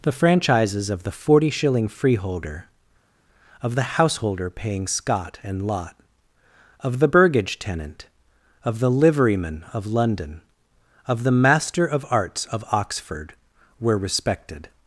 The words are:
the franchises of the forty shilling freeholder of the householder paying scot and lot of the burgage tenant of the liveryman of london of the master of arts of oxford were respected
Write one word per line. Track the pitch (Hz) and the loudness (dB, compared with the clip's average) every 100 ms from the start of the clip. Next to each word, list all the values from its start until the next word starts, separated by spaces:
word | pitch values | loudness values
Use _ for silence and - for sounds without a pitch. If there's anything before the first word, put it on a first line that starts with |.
the | 156 | -2
franchises | - 170 175 - 117 107 101 101 | 2 4 4 4 2 2 -2 -4
of | 95 | -6
the | 98 | -6
forty | - - 151 156 | -6 4 4 4
shilling | - 147 123 110 | 0 0 0 -2
freeholder | - 135 117 95 90 78 78 - _ _ _ _ _ _ _ _ - | 0 2 2 -2 -6 -8 -12 -16 _ _ _ _ _ _ _ _ -8
of | 123 123 | -4 -4
the | |
householder | 127 - 160 - 110 95 92 | -2 2 0 2 -4 -2 -6
paying | - 113 98 95 | -6 -6 -4 -4
scot | - - 104 85 - | -6 -2 -4 -4 -14
and | 104 95 | -8 -6
lot | 101 98 82 _ _ _ _ _ _ _ _ _ | -4 -4 -8 _ _ _ _ _ _ _ _ _
of | 135 123 | -6 0
the | 147 | 4
burgage | 175 185 135 101 - | 6 6 4 -2 -8
tenant | - 85 76 78 - _ _ _ _ _ | -6 -6 -8 -14 -20 _ _ _ _ _
of | - 110 | -6 -2
the | 127 | 0
liveryman | 131 160 147 120 98 82 78 - | 4 4 6 2 2 -4 -8 -10
of | 117 101 | -8 -4
london | 113 117 101 78 78 _ _ _ _ _ _ - | 0 0 -2 -6 -14 _ _ _ _ _ _ -6
of | 117 | -2
the | 127 | 2
master | 127 131 151 - - | 4 6 4 2 -2
of | 170 147 - | -2 -2 -2
arts | 120 87 - - | -2 -2 -8 -8
of | 113 - | -10 -2
oxford | 107 101 - - 78 78 - _ _ _ _ | -2 -2 -10 -10 -12 -12 -20 _ _ _ _
were | 117 104 | 0 0
respected | 95 - - 95 - 78 - _ | -2 -4 -2 -4 -8 -18 -18 _